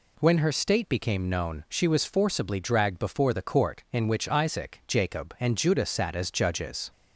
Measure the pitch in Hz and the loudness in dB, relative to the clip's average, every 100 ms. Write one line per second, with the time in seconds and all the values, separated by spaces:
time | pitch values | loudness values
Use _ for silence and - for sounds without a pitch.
0 | _ - 156 170 156 - - 214 220 131 | _ 2 4 4 2 0 0 0 2 -2
1 | - 98 92 92 85 78 - - 170 156 | 0 0 0 0 -2 -6 -8 -2 2 2
2 | - 190 202 - 98 98 87 113 104 90 | 0 0 0 0 -2 -4 0 2 2 0
3 | 101 - 135 104 - 143 90 - _ 123 | -6 0 0 0 0 2 2 -2 _ -2
4 | 110 113 - 147 160 - - - - 123 | 0 0 0 0 0 -4 -8 -14 -2 0
5 | 95 82 82 - 123 113 160 180 101 - | 0 -4 -10 -4 -2 0 2 2 0 -2
6 | 87 85 87 - 92 85 73 - - _ | -2 -2 -4 0 0 0 -6 -8 -10 _
7 | _ | _